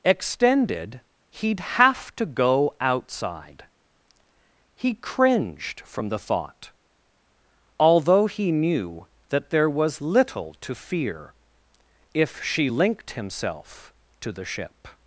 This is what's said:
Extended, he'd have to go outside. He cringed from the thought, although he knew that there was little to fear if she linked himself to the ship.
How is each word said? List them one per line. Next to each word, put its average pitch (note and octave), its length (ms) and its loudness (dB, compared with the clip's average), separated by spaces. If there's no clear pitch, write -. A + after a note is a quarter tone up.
Extended, F3+ 960 0
he'd G#3+ 300 -2
have - 560 0
to - 100 -2
go C3 540 2
outside. F2 840 -4
He B3 220 -2
cringed F3+ 840 0
from - 280 -6
the G#2 80 -2
thought, - 540 -4
although E3+ 460 6
he G3+ 260 -2
knew C3 560 -2
that C#3 220 -2
there D#3 180 2
was D3+ 320 -2
little D3 600 0
to C3 120 -8
fear F#2+ 600 -6
if D3+ 280 -2
she C#3+ 280 -2
linked E3+ 440 0
himself - 800 -10
to A#2 100 -8
the F2+ 140 -12
ship. - 420 -12